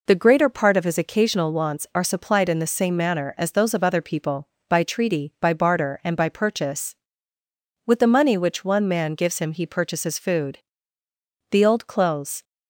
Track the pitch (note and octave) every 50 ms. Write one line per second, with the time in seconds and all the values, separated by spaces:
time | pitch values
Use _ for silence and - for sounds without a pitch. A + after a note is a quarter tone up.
0 | _ - G3 F3 - A3+ C4 C#4+ D4+ C4 - - A3 G3+ G3 F#3+ E3+ F3+ E3 -
1 | E3 - - G#3+ A3 A3 - F#3+ E3 D#3 D#3+ D#3+ D#3+ D3+ D3 D3+ - _ _ F3
2 | F3+ - - - - - G#3+ G3+ F#3+ F3+ E3 E3 D#3+ D#3 - - F#3+ F3+ F3+ E3+
3 | E3+ F3 F3 D#3 C#3 C#3 - - E3+ E3 _ G3+ G#3+ A3+ - G3 F#3 F3+ F#3 E3+
4 | - - E3+ D3+ - D3+ C#3 C#3 D3 _ _ _ _ _ F3 E3+ E3+ - - -
5 | A#3 A3+ F#3+ D3 C#3+ C#3+ _ _ - E3+ E3 D#3 F3 E3+ F3+ E3+ D3+ C#3 C#3 -
6 | _ F3 E3+ E3 E3 D#3+ _ - G#3+ G#3+ G#3+ - - C#3 C#3+ - - - - _
7 | _ _ _ _ _ _ _ _ _ _ _ _ _ _ _ _ _ - A#3 A#3
8 | A#3+ A#3 A#3+ C4+ D4+ C#4+ A3 F3+ F3 F3 - - - F#3 G3 G#3 G#3 F#3+ F3+ E3+
9 | D#3+ D#3 D#3 - F3 F3 - - E3+ D#3+ D#3 E3 E3 D#3 - F3+ E3+ - - D3+
10 | - E3+ D3+ - - G3 F3 D#3+ C#3+ C#3 C#3+ _ _ _ _ _ _ _ _ _
11 | _ _ _ _ _ _ _ _ _ _ - G3+ G#3 G#3+ A3+ A#3 - - - G#3+
12 | F#3 E3+ D#3 D3 C#3+ - - - _ _ _ _ _